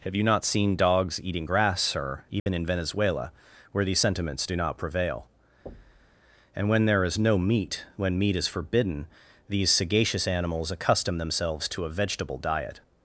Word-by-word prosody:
Have 95 +1 -7
you 105 - +1
not 110 -1 +3
seen 100 -2 +2
dogs 90 -1 +2
eating 90 -3 -5
grass, 95 +3 +2
sir, 70 +1 -1
even 100 -1 -3
in 85 -2 -3
Venezuela, 90 +2 -1 0.4
where 100 0 +1
these 95 0 +3
sentiments 85 -8 +1
do - - -4
not - - -2
prevail? 90 -1 -3 1.3
And 100 +2 -1
when 110 0 +4
there 105 -3 +4
is 90 +2 -1
no 110 -1 +4
meat 100 +2 0
when 95 -2 -1
meat 100 -1 +2
is 85 - +1
forbidden 95 -11 -2 0.4
these 100 -3 +2
sagacious 100 0 +3
animals 85 -3 -2
accustom 85 - +1
themselves 80 -1 -2
to - - -5
a 80 - -5
vegetable 95 +4 -3
diet." - - -4
95 Hz, 165 wpm, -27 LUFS, 85-100 Hz, 1.3 s, when